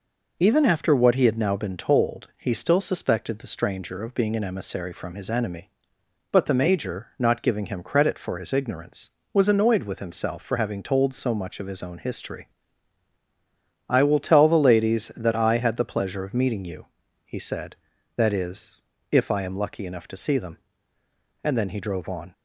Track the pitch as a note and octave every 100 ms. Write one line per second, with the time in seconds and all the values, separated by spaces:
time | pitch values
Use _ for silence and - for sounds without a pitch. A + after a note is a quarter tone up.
0 | _ _ _ _ G3 C#4 C#4 D#3+ - C#3
1 | B2 B2+ A#2+ A2 G#2 G2 G#2 F#2 - C#3
2 | F#2+ - - _ B2+ A2+ - F3 - F3+
3 | - A2 - A2 - - A2 F#2+ F#2+ F#2
4 | A#2 - A2 A2 G2 F#2 - F#2+ F2+ F2
5 | E2+ F#2+ G2 A#2+ A2 E2+ - _ _ _
6 | _ _ _ G3 - B2+ D3 F#3 F#2+ F2
7 | - - A#2+ A#2+ - G#2 G2 F#2 - C#3+
8 | D3 - - F2+ F2 C3+ B2 D#2+ E2+ -
9 | - _ _ G3+ F#3+ G3 A3 G#3+ G#2 F#2
10 | F#2 - F2 E2 - G#2+ G#2 G2+ - C3+
11 | C3+ - B2+ A2 F#2 - G2 F#2+ F2+ E2+
12 | B2+ A#2+ - - - _ _ _ _ _
13 | _ _ _ _ _ _ _ _ - B2+
14 | C#3+ D3 - D#3 D#3 D#3+ C#3 A2+ A2 A2+
15 | - - A2+ A2+ A2 A#2 A#2+ A#2 A2 -
16 | G2 F#2+ F#2+ A#2+ C3 G#2+ F2+ E2+ - _
17 | _ _ _ G2+ - F2+ E2+ - _ _
18 | _ - A2 G2+ F2+ F#2 - - _ _
19 | _ C#3+ - G2+ F#2+ F#2+ G2+ - F#2+ F2+
20 | - F#2+ - C3+ F2+ D#2+ _ _ _ _
21 | _ _ _ _ D#3 B2 G2+ G2 G2+ F#2+
22 | F2+ F2 F2 _